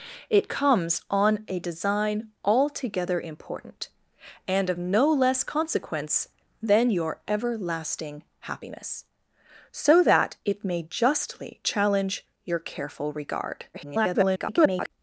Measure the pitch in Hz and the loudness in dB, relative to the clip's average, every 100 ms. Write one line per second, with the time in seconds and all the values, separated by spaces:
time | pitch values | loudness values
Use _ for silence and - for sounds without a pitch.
0 | - - - 208 - - 285 220 170 - | -16 -18 2 2 2 0 4 4 2 -4
1 | _ 196 208 214 214 185 175 160 202 208 | _ 2 2 0 -4 -6 -6 -4 -2 0
2 | 214 214 220 _ - 240 285 - 233 185 | -2 -4 -6 _ 2 2 2 -2 -4 -4
3 | 175 180 165 151 - 143 - _ - _ | -2 -2 -4 -12 -10 -10 -10 _ -16 _
4 | _ _ - - - 190 185 175 180 196 | _ _ -20 -14 -2 0 0 -2 0 2
5 | 294 285 254 262 - 294 320 - - 151 | 4 4 2 0 -2 -2 -2 -2 -2 -6
6 | 151 - - _ _ _ 220 208 247 185 | -2 -4 -4 _ _ _ 2 4 4 2
7 | 160 - - 214 240 226 175 165 160 - | 0 -4 -4 -2 -2 -4 -4 -4 -6 -8
8 | 151 147 _ _ - - 92 - - - | -8 -10 _ _ -10 -8 -8 -12 -12 -14
9 | _ _ _ _ _ - - - - 349 | _ _ _ _ _ -20 -18 -2 6 6
10 | 277 165 - - - 196 185 175 160 - | 8 4 2 -4 -4 -4 -2 -4 -6 0
11 | 233 311 - - - - - 214 208 196 | 2 2 -6 -10 -12 -6 -4 0 2 2
12 | 196 - _ _ - 170 - - 147 - | 0 -6 _ _ -4 -4 -4 -8 -8 -4
13 | 151 147 147 - - - - - 143 143 | -4 -4 -6 -4 -4 -8 -12 -12 -4 0
14 | 214 - 190 190 - 226 302 185 - _ | 0 2 2 2 0 4 4 4 -4 _